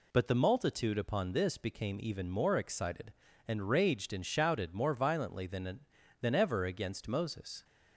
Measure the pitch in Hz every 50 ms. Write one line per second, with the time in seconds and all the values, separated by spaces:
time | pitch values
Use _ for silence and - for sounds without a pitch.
0 | _ _ - 123 120 - 120 123 139 190 240 247 - 151 - - - 110 104 104
1 | 98 - 107 101 92 92 90 139 202 180 - - - 113 - - 110 101 98 101
2 | 110 113 101 98 90 90 92 101 139 190 202 131 - - - - 92 87 85 -
3 | - 107 - _ _ - - _ _ - 110 104 98 98 123 165 202 190 135 101
4 | - - 104 92 90 - - 151 156 170 160 113 92 80 87 101 123 156 143 113
5 | 131 147 165 160 127 - 92 95 92 90 98 92 92 92 92 135 - _ _ -
6 | - - - _ - 120 123 170 220 175 123 98 92 92 92 98 101 92 95 -
7 | - 110 113 151 175 156 - - - - - - _ _ _ _ _ _ _